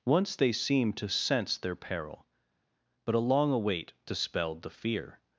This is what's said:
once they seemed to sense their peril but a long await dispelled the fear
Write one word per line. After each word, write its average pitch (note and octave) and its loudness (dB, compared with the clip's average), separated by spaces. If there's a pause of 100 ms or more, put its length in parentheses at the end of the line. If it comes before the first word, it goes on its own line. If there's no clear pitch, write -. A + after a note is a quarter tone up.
once F3 2
they C3 2
seemed A#2+ 0
to G#2 -6
sense - -2
their F2+ -4
peril D#2 -8 (800)
but A2+ 0
a A#2 6
long C#3 4
await G2+ 0 (140)
dispelled E2 -4
the - -8
fear G2 -6 (200)